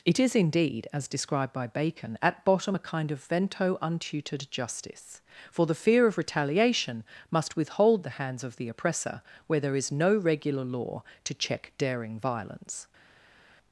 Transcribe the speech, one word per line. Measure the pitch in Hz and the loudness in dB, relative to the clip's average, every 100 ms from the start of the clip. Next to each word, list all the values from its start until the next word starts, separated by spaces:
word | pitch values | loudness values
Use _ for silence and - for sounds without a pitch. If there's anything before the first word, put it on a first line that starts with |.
It | - 175 | 2 4
is | 254 | 4
indeed, | 233 165 170 156 113 - | 6 4 4 0 -2 -6
as | 147 127 | -8 -6
described | 135 - 143 131 | -6 -2 -2 -2
by | 135 123 | -4 -6
Bacon, | 143 156 - 117 110 | -2 -4 -4 -12 0
at | 170 - | 0 2
bottom | - 190 - | 2 2 2
a | 185 | -4
kind | - 160 156 | -4 -4 -2
of | 139 | -4
vento | - 170 196 - 185 185 | -2 0 0 0 -2 0
untutored | 165 170 - 147 - 143 135 | -2 -4 -4 -6 -6 -8 -6
justice; | - 120 - - - - - _ - - | -6 -6 -8 -12 -18 -20 -20 _ -20 -8
for | - 160 | 0 2
the | |
fear | 160 - 240 233 | 4 4 6 6
of | 175 | 2
retaliation | 156 160 143 165 240 226 - 113 - - - | -2 0 0 4 4 2 -4 -8 -12 -20 -2
must | 160 - - | 0 0 -4
withhold | 151 - 214 220 | -4 4 6 6
the | 160 - | 0 -6
hands | 135 127 | -6 -6
of | 127 | -10
the | - 117 | -8 -8
oppressor | - 175 156 - 120 - - - | -2 -2 -2 -6 -8 -14 -20 0
where | 156 | 0
there | 139 | 2
is | 135 127 | -2 -2
no | 143 175 | 2 4
regular | 214 170 151 147 139 | 4 2 0 0 -2
law | 127 127 - - - - | -4 -4 -6 -8 -12 -14
to | - | -12
check | 135 - 113 - - | -6 -4 -4 -6 -4
daring | 139 123 110 110 | -2 -2 -6 -4
violence. | 131 117 95 - - - - _ _ _ _ _ _ _ _ | -4 -4 -6 -12 -12 -14 -14 _ _ _ _ _ _ _ _